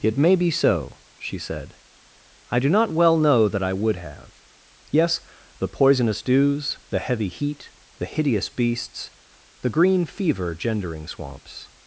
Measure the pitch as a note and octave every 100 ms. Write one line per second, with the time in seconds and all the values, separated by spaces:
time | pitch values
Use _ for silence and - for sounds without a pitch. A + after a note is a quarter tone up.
0 | A2+ B2+ D#3+ F#3 F3 - C3 E2+ C2+ -
1 | _ _ - F#2 - D#2 C#2 - _ _
2 | _ _ _ _ _ A#2+ C3+ G3 A3+ D#3+
3 | E3+ E3 D3+ B2 G#2+ F#2+ F#2 F#2+ A2 F2
4 | E2 B1+ - _ _ _ _ _ _ D3+
5 | E3 - - - - _ F#2+ - C3+ C3
6 | A#2 G#2 - C3 C#3+ C#3+ C#3+ - _ F#2+
7 | - A#2 G2+ - C#3+ D3 - _ _ _
8 | - - D3 G#2+ - - A#2+ A2+ - -
9 | - _ _ _ _ _ A#2+ C3+ F#3 F#3+
10 | E3+ - F#3 F#2+ F2+ D#2+ A#2 A2 F2 D#2+
11 | D2+ - C#2+ C2+ - - - _